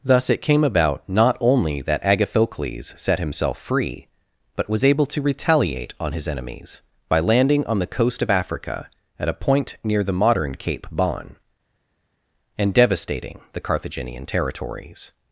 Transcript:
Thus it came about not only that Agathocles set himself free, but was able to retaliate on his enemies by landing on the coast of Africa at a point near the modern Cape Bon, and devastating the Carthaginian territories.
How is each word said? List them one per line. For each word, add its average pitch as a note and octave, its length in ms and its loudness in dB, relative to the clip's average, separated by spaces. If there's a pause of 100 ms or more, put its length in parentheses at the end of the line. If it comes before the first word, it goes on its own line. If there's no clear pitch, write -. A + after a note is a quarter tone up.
Thus B2+ 260 4
it A2+ 120 2
came D3+ 220 4
about E2 440 2
not A2 320 2
only F#2+ 420 2
that D2+ 220 -2
Agathocles G2 960 0
set F2+ 200 0
himself D2 380 -2
free, A#2+ 500 -4 (480)
but - 140 -4
was G#2+ 140 2
able C#3 220 4
to - 160 -4
retaliate B2+ 800 0
on D2+ 140 -4
his D#2 140 -4
enemies B1+ 540 -8 (260)
by E2 120 4
landing C3 460 2
on G#2 140 0
the F2+ 80 0
coast - 340 -2
of A#2 80 0
Africa - 600 -4 (300)
at D#2+ 100 0
a E2 40 -4
point - 500 -2
near G#2+ 200 0
the F#2+ 80 -2
modern F#2 440 2
Cape - 360 -6
Bon, D#2+ 460 -4 (1200)
and G2+ 160 2
devastating G#2 680 2 (140)
the F2 80 -6
Carthaginian C2+ 640 -4
territories. C2 880 -6 (180)